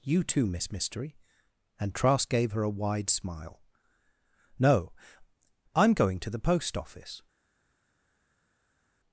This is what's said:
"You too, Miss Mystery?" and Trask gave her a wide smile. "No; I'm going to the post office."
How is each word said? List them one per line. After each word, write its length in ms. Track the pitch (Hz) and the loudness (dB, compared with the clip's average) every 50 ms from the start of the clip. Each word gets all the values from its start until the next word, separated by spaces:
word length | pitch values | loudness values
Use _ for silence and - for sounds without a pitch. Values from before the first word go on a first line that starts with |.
| _ | _
"You 200 | 135 151 185 165 | 2 0 0 0
too, 240 | - - 147 123 | 0 0 0 0
Miss 240 | 98 87 85 - - | 0 -2 -4 -6 -8
Mystery?" 440 | 107 107 - - - 107 131 156 - - _ _ _ _ _ _ _ _ _ _ _ _ | -6 -8 -8 -6 -6 -8 -8 -10 -12 -18 _ _ _ _ _ _ _ _ _ _ _ _
and 140 | 107 98 92 | -6 -6 -2
Trask 340 | - - 127 139 127 - | 2 2 4 4 2 0
gave 260 | _ 131 117 120 113 101 | _ 0 0 0 0 -2
her 100 | 113 107 | -2 -2
a 120 | 107 104 | -2 -2
wide 320 | 98 104 104 104 107 104 | -2 -2 -2 -2 -2 -2
smile. 540 | 104 - - - 92 85 80 80 - - _ _ _ _ _ _ _ _ _ _ _ _ _ _ _ _ _ _ _ - | -2 -4 -4 -4 -8 -8 -8 -12 -14 -16 _ _ _ _ _ _ _ _ _ _ _ _ _ _ _ _ _ _ _ -2
"No; 360 | - 127 139 139 98 82 - - - - - - _ - _ _ _ _ _ _ _ _ _ _ | 2 4 4 4 4 2 -4 -16 -20 -20 -20 -20 _ -20 _ _ _ _ _ _ _ _ _ _
I'm 180 | 156 196 226 220 | 4 4 4 6
going 260 | - 120 95 92 90 | 4 4 2 2 -2
to 100 | - 107 | -6 -6
the 80 | 104 110 | -6 -2
post 360 | - 165 180 170 - - - | 0 0 0 0 -2 -4 -8
office." 460 | 90 85 - - 92 - - - - _ _ _ _ _ _ _ _ _ _ _ _ _ _ _ _ _ _ _ _ _ _ _ _ _ _ _ _ _ _ _ _ _ _ _ _ _ _ | -8 -10 -10 -18 -18 -16 -16 -16 -18 _ _ _ _ _ _ _ _ _ _ _ _ _ _ _ _ _ _ _ _ _ _ _ _ _ _ _ _ _ _ _ _ _ _ _ _ _ _